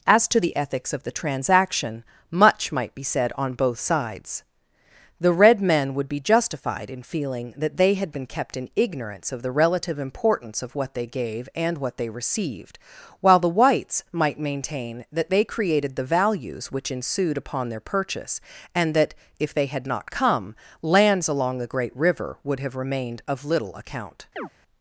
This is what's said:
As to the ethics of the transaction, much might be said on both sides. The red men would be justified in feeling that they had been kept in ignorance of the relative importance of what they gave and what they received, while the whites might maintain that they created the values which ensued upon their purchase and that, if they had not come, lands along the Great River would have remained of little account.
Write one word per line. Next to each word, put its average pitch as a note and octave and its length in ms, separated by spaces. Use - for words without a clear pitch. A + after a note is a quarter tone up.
As A3 220
to - 100
the F3 160
ethics C#3 380
of C#3 100
the B2+ 80
transaction, C#3 920
much F#3+ 400
might B2 240
be C#3 80
said B2 340
on C3 160
both B2 260
sides. B2 640
The F3 120
red G3+ 300
men D3+ 320
would C#3 160
be C#3+ 100
justified C#3 680
in B2+ 140
feeling B2+ 520
that C#3+ 220
they F#3+ 160
had F#3+ 180
been C3+ 140
kept - 320
in C3 180
ignorance C3+ 560
of A#2+ 120
the B2+ 80
relative D#3+ 480
importance C3 640
of B2+ 100
what C3+ 220
they A#2+ 100
gave A#2 480
and E3 240
what C3+ 200
they A#2 120
received, A#2+ 680
while F#3 180
the F3 100
whites G3 640
might D3+ 280
maintain C3+ 720
that D#3+ 180
they G3+ 160
created D3+ 500
the C3+ 80
values D#3 680
which C3+ 180
ensued C#3+ 480
upon C3 320
their A2 100
purchase - 640
and E3 220
that, D#3 180
if D3 140
they C#3+ 140
had C3 180
not C3 240
come, B2+ 460
lands F#3+ 460
along B2+ 320
the A#2+ 80
Great B2 280
River C3 480
would C#3 160
have C3 160
remained C3 520
of C#3 180
little C3 300
account. G#2 500